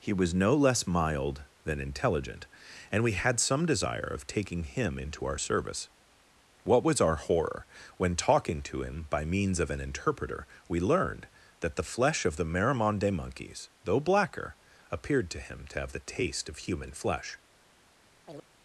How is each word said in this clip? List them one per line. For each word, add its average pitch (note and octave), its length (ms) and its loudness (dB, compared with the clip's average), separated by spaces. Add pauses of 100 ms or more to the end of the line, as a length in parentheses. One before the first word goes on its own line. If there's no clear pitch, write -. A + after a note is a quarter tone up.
He A2 120 -2
was F2+ 200 2
no F#2+ 220 6
less C3+ 320 4
mild D2 560 0 (200)
than D2+ 160 -2
intelligent, C#2 680 -2 (440)
and G#2+ 120 2
we A#2+ 80 4
had A#2+ 280 2
some D3+ 280 2
desire C#2 440 0
of - 140 -8
taking F2 380 -4
him D#2 340 -2
into C2+ 280 -8
our C2+ 120 -2
service. - 540 -2 (760)
What A2 220 6
was D3+ 160 4
our D#2+ 160 6
horror - 500 0 (300)
when, F2+ 180 2
talking F2 480 2
to C2 200 -6
him C#2+ 260 -8
by D2+ 160 0
means F#2+ 340 2
of D#2 120 0
an C#2+ 100 -2
interpreter, - 680 -4 (220)
we E2+ 100 2
learned, F#2+ 480 0 (320)
that G2 160 -4
the - 160 -4
flesh C#3 340 2
of D#2+ 120 0
the F2 80 -2
marimonde G#2 680 2
monkeys, - 580 -8 (120)
though G#2+ 160 2
blacker, F3+ 560 0 (340)
appeared A#2+ 420 -2
to - 100 -10
him B1+ 300 -14
to D2 100 -4
have C2+ 100 -6
the - 160 -8
taste - 400 -4
of - 120 -12
human C#2 340 -6
flesh. - 480 -4 (1200)